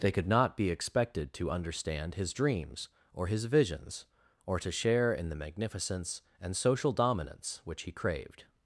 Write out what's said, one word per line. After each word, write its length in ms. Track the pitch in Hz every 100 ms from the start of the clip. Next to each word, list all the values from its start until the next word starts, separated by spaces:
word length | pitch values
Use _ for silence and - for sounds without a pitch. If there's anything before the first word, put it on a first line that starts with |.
They 100 | 101
could 160 | 95 90
not 300 | 113 127 -
be 140 | 98
expected 600 | 85 - 123 120 - 71
to 180 | - 85
understand 640 | 87 82 - - 76 80
his 180 | 92 90
dreams 560 | - 143 101 73 64 - _ _
or 140 | - 90
his 180 | 107
visions, 640 | 113 151 110 73 - - - _ _ _ -
or 120 | 90
to 120 | 92
share 420 | - 113 120 120
in 160 | 90 82
the 60 |
magnificence 880 | 78 76 82 107 98 - 92 87 - _ _
and 180 | 90 92
social 340 | 127 127 151
dominance 720 | 110 120 107 73 - - -
which 180 | - 82
he 80 | -
craved. 540 | - 101 73 - - - _